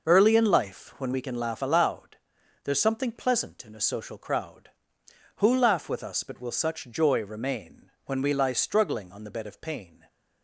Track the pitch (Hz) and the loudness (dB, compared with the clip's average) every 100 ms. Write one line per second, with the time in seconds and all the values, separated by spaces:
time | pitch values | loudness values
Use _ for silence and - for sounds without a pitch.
0 | - 180 214 220 226 165 101 - - - | 6 6 8 6 4 4 2 -10 -20 -8
1 | 127 131 131 123 120 113 135 165 139 87 | -4 -4 -4 -4 -4 -4 0 2 2 -2
2 | _ - _ _ _ _ - 143 220 226 | _ -20 _ _ _ _ -4 0 0 0
3 | 247 - 254 240 120 - 107 107 - 120 | -6 -2 0 0 -2 -14 -18 -6 -4 -4
4 | - 107 - 135 87 80 - _ _ _ | -8 -14 -4 -4 -4 -20 -20 _ _ _
5 | - _ _ _ 214 254 240 170 - 127 | -20 _ _ _ 2 4 4 2 -2 -6
6 | 107 92 - - 123 - 160 - 127 113 | -4 -6 -8 -8 -6 -2 -2 -4 -10 2
7 | 156 123 101 107 131 123 82 - _ _ | 2 2 -2 -6 -4 -4 -8 -20 _ _
8 | - 135 143 139 135 123 - 214 185 120 | -6 -2 0 2 0 0 0 0 0 -4
9 | 90 101 107 113 104 - - 139 90 80 | -8 -14 -10 -8 -10 -10 -10 -10 -10 -20
10 | _ _ _ _ | _ _ _ _